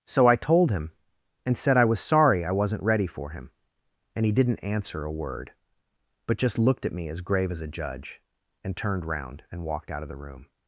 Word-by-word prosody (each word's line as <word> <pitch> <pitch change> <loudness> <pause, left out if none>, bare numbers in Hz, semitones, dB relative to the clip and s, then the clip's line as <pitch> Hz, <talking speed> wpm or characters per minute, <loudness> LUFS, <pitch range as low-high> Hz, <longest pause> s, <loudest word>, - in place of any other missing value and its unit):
So 130 -3 +5
I 120 - +8
told 165 +5 +4
him, 80 -5 -4 0.5
and 125 -1 +1
said 135 -2 +4
I 120 - +8
was 115 -2 +2
sorry 150 - +5
I 90 - -3
wasn't 100 +2 -1
ready 110 -2 +2
for 75 -3 -10
him, 85 - -13 0.6
and 110 - 0
he 110 - +2
didn't 120 +1 +1
answer 100 -6 -3
a 75 - -6
word, 80 +1 -8 0.8
but 115 - 0
just 125 -3 +1
looked 125 +3 +2
at - - -3
me 85 -3 -7
as 80 +3 -7
grave 95 0 -1
as 85 -2 -6
a 80 - -7
judge, 70 -2 -9 0.4
and 95 -1 -6
turned 95 -4 -3
round 75 -6 -7
and 85 0 -9
walked 80 -1 -6
out 75 0 -6
of 75 - -11
the - - -11
room." 70 -1 -15
95 Hz, 220 wpm, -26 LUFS, 80-115 Hz, 0.8 s, I